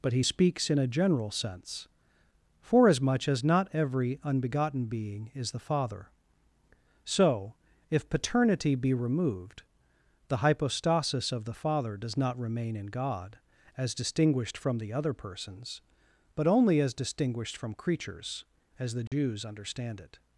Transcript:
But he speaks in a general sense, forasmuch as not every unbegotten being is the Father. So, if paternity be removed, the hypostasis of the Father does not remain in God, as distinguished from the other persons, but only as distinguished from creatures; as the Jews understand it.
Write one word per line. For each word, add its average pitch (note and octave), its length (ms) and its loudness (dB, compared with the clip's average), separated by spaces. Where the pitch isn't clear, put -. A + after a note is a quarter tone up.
But C3 120 0
he B2+ 100 2
speaks - 500 2
in D3 80 4
a C3+ 80 2
general B2+ 440 2
sense, - 580 -10
forasmuch C3+ 640 6
as C3+ 160 0
not F3 300 4
every C3 500 0
unbegotten C3+ 640 0
being A2 500 -6
is B2+ 160 -6
the - 80 -8
Father. B2+ 500 -4
So, A2+ 500 2
if - 200 0
paternity G#3+ 680 2
be C3 180 0
removed, A#2+ 680 -2
the B2 100 0
hypostasis D3 960 0
of A2+ 120 -6
the A#2 100 -8
Father C3+ 420 -2
does A2 200 -6
not B2+ 220 0
remain A#2 380 -4
in G2+ 100 -8
God, G#2+ 520 -6
as C3 180 -4
distinguished C3 640 0
from A#2+ 220 -2
the A2 140 -8
other D3 200 -2
persons, G2+ 680 -12
but D3+ 120 0
only G3 340 6
as C3+ 120 0
distinguished A#2+ 640 -4
from A2+ 160 -8
creatures; - 720 -6
as B2 140 -6
the A#2+ 100 -4
Jews A#2 400 -2
understand G#2+ 560 -10
it. - 180 -20